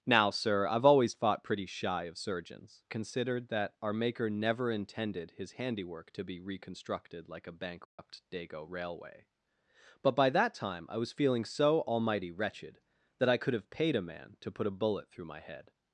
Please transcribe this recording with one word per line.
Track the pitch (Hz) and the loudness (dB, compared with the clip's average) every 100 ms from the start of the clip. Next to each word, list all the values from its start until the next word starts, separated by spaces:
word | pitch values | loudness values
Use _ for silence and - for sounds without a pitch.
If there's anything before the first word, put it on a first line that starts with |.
Now, | - 117 104 | 6 6 6
sir, | - 113 101 98 | 2 2 2 2
I've | 117 | 6
always | 139 143 117 | 8 8 6
fought | - 110 98 | 2 2 2
pretty | - 104 92 | 0 -4 -4
shy | - 101 90 | -4 -2 -2
of | 85 80 | -4 -8
surgeons, | - 90 82 - 104 - _ | -6 -6 -6 -18 -20 -20 _
considered | 113 107 127 123 123 123 | -8 -4 -4 -2 -4 -2
that | 110 101 _ | -2 -2 _
our | 107 | -4
Maker | 107 120 117 113 | 0 -2 0 -2
never | 104 110 117 123 | 2 0 2 0
intended | 110 98 - 110 92 82 | -2 -4 -4 -4 -4 -8
His | - 95 | -10 -12
handiwork | - 127 107 87 82 - | -6 -4 -4 -6 -10 -10
to | - | -10
be | 92 90 | -8 -8
reconstructed | 92 95 - 92 - 98 - 85 80 | -8 -8 -10 -12 -6 -6 -6 -14 -12
like | 82 - | -14 -14
a | |
bankrupt | 85 90 87 - - - - _ | -10 -10 -10 -16 -20 -20 -20 _
Dago | 90 87 78 78 | -10 -8 -12 -8
railway. | 87 87 82 - - _ _ _ _ _ _ - _ | -6 -6 -8 -14 -18 _ _ _ _ _ _ -20 _
But | 139 | 2
by | 127 135 | 4 4
that | 156 233 | 6 2
time | - 101 87 82 | 0 -6 -6 -6
I | 110 | -4
was | 117 | -4
feeling | - 143 120 107 | 2 2 2 -2
so | - 147 156 | 2 4 4
almighty | - 117 113 104 90 | 2 0 2 0 -2
wretched | 85 104 - 71 - _ _ _ _ | -4 -4 -4 -16 -16 _ _ _ _
that | 123 | 2
I | 123 | 4
could | - | 2
have | 117 - | -2 -4
paid | - 160 123 | -2 2 2
a | |
man | 85 80 58 104 | -2 -10 -16 -12
to | 107 | -12
put | 98 104 | -4 -4
a | 95 | 0
bullet | 110 95 71 | 0 0 -6
through | - 85 | -14 -12
my | 76 | -12
head. | 80 73 - _ _ | -14 -16 -18 _ _